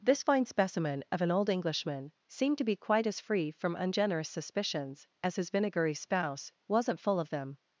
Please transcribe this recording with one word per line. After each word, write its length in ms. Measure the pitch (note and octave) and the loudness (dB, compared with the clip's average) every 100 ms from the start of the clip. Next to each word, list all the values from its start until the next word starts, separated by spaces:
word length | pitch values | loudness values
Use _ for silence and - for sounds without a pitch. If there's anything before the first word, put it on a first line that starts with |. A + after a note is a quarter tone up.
This 200 | G#3 C#4 | 4 4
fine 220 | - C#4 | 4 4
specimen 580 | B3 - F#3+ - D#3 C#3 - | 2 2 0 2 0 -2 -4
of 100 | E3+ | 0
an 80 | F3 | 2
old 180 | F3+ G#3 | 2 2
Englishman 640 | F#3 E3+ - E3 C#3 C#3 _ _ | 0 0 -2 -4 -6 -8 _ _
seemed 300 | - C4+ D4 | -2 0 2
to 60 | |
be 120 | A3+ | 0
quite 300 | G3+ - G#3+ | 0 2 2
as 140 | A3+ - | 2 -4
free 320 | - G#3 D#3 | -2 0 0
from 240 | - F3+ | -2 -2
ungenerous 540 | E3+ F#3 F#3 G#3 D#3+ D#3 | 0 -2 0 0 0 -4
suspicions 800 | - - - G3+ D#3 C#3 C#3 - _ | -8 -6 -4 -4 -4 -6 -10 -20 _
as 140 | F3+ | -4
his 160 | F3 F3 | -4 -2
vinegary 420 | G3 G#3 F3 D#3+ | -2 0 0 0
spouse 580 | D3 - F#3+ D#3+ C#3 - _ - | -2 -2 -2 -2 -6 -12 _ -2
wasn't 320 | G#3+ A#3+ E3+ | 0 0 -2
full 200 | G3+ F#3 | 0 0
of 100 | D#3 | -2
them. 300 | D3 C3+ C#3+ _ _ | -4 -6 -12 _ _